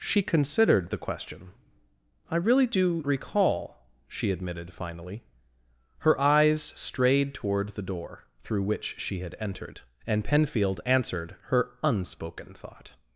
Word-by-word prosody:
She 205 - +2
considered 150 - +3
the 105 - -3
question. 90 0 -8 0.8
"I - - -3
really 240 +10 +4
do 185 -8 +1
recall," 145 - 0 0.2
she - - -2
admitted 85 -2 -6
finally. 90 +5 -9 0.8
Her 155 -3 +3
eyes 150 +2 +5
strayed 135 +2 +1
toward 100 0 -2
the 105 0 -7
door 90 -2 -8
through 100 +5 -2
which 105 +2 -3
she 95 -2 -4
had 90 -2 -8
entered, 100 -4 -7 0.2
and 105 0 0
Penfield 115 - +1
answered 100 -10 +1
her 125 -1 +1
unspoken 90 -5 -3
thought. - - -17
110 Hz, 130 wpm, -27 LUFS, 95-150 Hz, 0.8 s, eyes